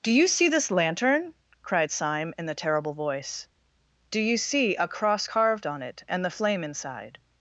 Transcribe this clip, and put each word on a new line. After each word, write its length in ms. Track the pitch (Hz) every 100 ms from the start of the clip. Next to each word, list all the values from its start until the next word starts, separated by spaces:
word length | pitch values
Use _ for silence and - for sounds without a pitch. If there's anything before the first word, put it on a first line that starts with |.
"Do 80 | 226
you 160 | 240 370
see 220 | - 349
this 220 | 311 -
lantern?" 640 | 180 165 175 247 294 349 - _ _
cried 300 | - 180 156
Syme 420 | - 151 151 160
in 120 | - 160
the 80 |
terrible 380 | 151 160 151 151
voice. 540 | 147 147 139 139 - - _ _ _ _ _ _
"Do 100 | 214
you 160 | 214
see 400 | 233 - 285 233
a 120 | - 170
cross 400 | - 214 208
carved 420 | - 220 226 220
on 160 | 156 147
it, 220 | 127 - -
and 160 | 180
the 60 | 180
flame 340 | - 214 196
inside? 540 | 151 143 143 120 104 - _ _